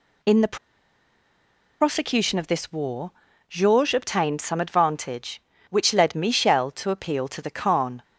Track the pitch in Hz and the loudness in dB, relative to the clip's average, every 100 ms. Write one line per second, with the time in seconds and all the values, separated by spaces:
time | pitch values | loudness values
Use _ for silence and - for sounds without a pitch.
0 | _ _ - 220 214 - _ _ _ _ | _ _ 2 4 2 -2 _ _ _ _
1 | _ _ _ _ _ _ _ _ 302 - | _ _ _ _ _ _ _ _ 0 0
2 | - 240 196 190 160 165 - 160 139 123 | 0 0 0 -2 -2 -4 -4 -8 -6 -6
3 | 175 _ _ _ _ 175 202 226 285 254 | -10 _ _ _ _ 0 4 4 4 -2
4 | - 196 151 147 - 165 170 180 160 151 | -2 -2 0 -2 -4 -4 0 2 2 0
5 | - 123 - - _ _ _ 208 - 208 | -8 -10 -12 -16 _ _ _ 0 2 4
6 | 165 156 190 240 214 143 127 - 196 190 | 2 2 -2 0 4 2 0 -6 -6 -6
7 | - 139 131 - 147 - 202 160 127 123 | -4 -4 -4 -8 -10 -4 0 0 0 -8
8 | _ | _